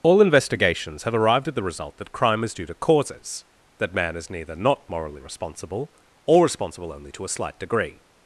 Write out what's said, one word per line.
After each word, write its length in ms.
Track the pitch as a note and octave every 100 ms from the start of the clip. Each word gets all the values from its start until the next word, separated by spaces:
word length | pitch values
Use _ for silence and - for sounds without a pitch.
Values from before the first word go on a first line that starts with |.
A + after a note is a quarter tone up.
All 160 | E3 F#3+
investigations 840 | G3 D3 - G#2+ F#2+ E2 - D#2
have 100 | A#2
arrived 340 | A2+ A2 B2+ C3+
at 60 |
the 80 | B2+
result 360 | F#2+ - D2 _
that 140 | G2+
crime 320 | - A#2+ A2
is 120 | A2+
due 100 | -
to 80 | D#2+
causes; 720 | E2 - D3+ C3+ - - - _ _ _ _
that 160 | G#2
man 220 | F#2+ E2+
is 160 | E2 E2
neither 240 | F2 D#2+
not 340 | D#2+ A#2 C#3 -
morally 320 | E2+ D#2 D2
responsible, 720 | C2+ - E2 D#2 - G2 D3+ _ _ _
or 160 | - E3+
responsible 480 | E3 - F2 E2+ E2+
only 200 | D2 C#2+
to 120 | -
a 60 | F#2+
slight 300 | - E2 -
degree. 420 | F#2 - F2 - _ _